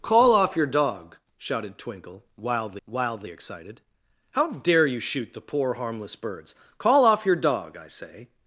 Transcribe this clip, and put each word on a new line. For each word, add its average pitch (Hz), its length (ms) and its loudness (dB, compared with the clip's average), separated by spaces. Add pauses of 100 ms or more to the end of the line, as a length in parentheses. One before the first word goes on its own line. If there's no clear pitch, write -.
"Call 240 320 6
off 196 220 2
your 160 100 2
dog!" 123 520 -4 (200)
shouted 107 400 -8
Twinkle, 95 480 -14 (100)
wildly 110 500 -6
wildly 113 440 -6
excited. 87 540 -14 (480)
"How 311 220 -2
dare 165 340 4
you 127 120 -2
shoot 113 360 -6
the 110 80 -14
poor, 131 320 -2
harmless 113 420 -8
birds? 92 380 -10 (240)
Call 262 260 6
off 214 220 4
your 185 100 4
dog, 107 400 -2
I 82 120 -18
say!" 90 400 -14 (180)